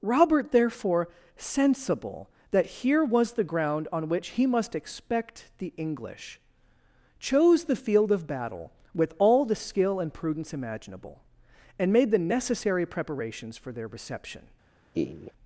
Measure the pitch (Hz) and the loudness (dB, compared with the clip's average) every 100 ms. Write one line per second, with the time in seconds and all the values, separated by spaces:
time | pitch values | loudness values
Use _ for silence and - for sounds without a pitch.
0 | 202 254 330 302 196 240 233 - 196 170 | 0 4 6 4 4 4 4 0 0 0
1 | 170 - _ - - - 277 262 - 170 | -2 -10 _ -18 -6 0 2 2 -2 -4
2 | 107 78 98 _ _ 190 - - 254 302 | -4 -12 -16 _ _ 0 0 -2 2 2
3 | 294 240 240 - 165 165 151 151 156 165 | 4 2 2 0 -2 0 0 -2 -2 -4
4 | 156 175 - - 262 240 214 156 - - | -2 -2 -2 0 2 2 0 -6 -8 -18
5 | _ 233 226 - - _ 185 - 160 139 | _ -4 -4 -16 -20 _ -10 -6 -6 -6
6 | 101 - - - _ _ _ _ _ _ | -10 -12 -16 -18 _ _ _ _ _ _
7 | _ _ - 269 339 339 - 262 - 208 | _ _ 0 4 6 6 2 -2 2 4
8 | 214 202 156 135 117 92 80 _ - - | 4 0 -2 -6 -6 -8 -14 _ -10 0
9 | 160 - 202 247 254 214 - 196 190 190 | 0 4 6 6 4 -2 -2 0 0 0
10 | 160 - 160 156 156 147 120 110 - 92 | -4 -4 -4 -4 -6 -8 -8 -8 -12 -14
11 | - - _ _ _ - - - 185 226 | -16 -18 _ _ _ -20 -20 -2 4 4
12 | 254 202 170 247 - 233 208 180 170 - | 4 2 2 -2 -2 -2 0 0 -2 -4
13 | 160 139 113 - 113 113 135 117 113 113 | -6 -6 -6 -8 -14 -14 -12 -10 -10 -12
14 | - - - - - _ _ _ _ 80 | -12 -12 -12 -18 -20 _ _ _ _ -4
15 | 67 78 73 _ | -4 -6 -18 _